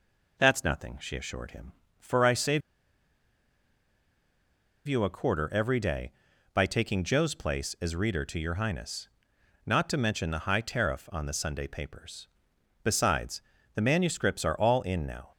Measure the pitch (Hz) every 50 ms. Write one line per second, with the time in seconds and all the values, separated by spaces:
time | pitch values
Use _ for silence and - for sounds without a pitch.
0 | _ _ _ _ _ _ _ _ 135 131 131 - - 82 69 - - 62 60 64
1 | - - - 64 - - - 62 58 - - - 64 - - _ _ _ _ _
2 | - - - 127 123 123 123 - - 147 143 156 - _ _ _ _ _ _ _
3 | _ _ _ _ _ _ _ _ _ _ _ _ _ _ _ _ _ _ _ _
4 | _ _ _ _ _ _ _ _ _ _ _ _ _ _ _ _ _ 143 139 120
5 | 104 95 - - - 139 98 78 76 78 92 104 110 120 131 123 104 90 71 64
6 | 62 62 _ _ _ _ _ _ _ _ _ 101 95 90 - 113 110 - 110 95
7 | 87 - 127 143 170 156 - - - - 71 69 69 - - _ 87 85 82 85
8 | 104 117 95 76 69 - - 85 78 85 85 90 110 110 107 60 57 - - -
9 | - _ _ _ _ _ _ _ _ _ _ _ _ 104 113 147 170 - - 147
10 | 120 110 104 - 95 82 80 78 - 95 98 107 113 - - 127 110 78 65 67
11 | - - - 80 73 71 73 - - 80 73 71 71 69 - - 73 - - -
12 | - - - - - _ _ _ _ _ _ _ _ _ _ _ _ 113 - -
13 | 120 104 80 64 58 60 - - _ _ _ _ _ _ _ - 107 123 151 175
14 | 185 165 - - - 101 90 - - 82 80 - 101 117 123 127 - 90 92 85
15 | 73 67 60 60 - - _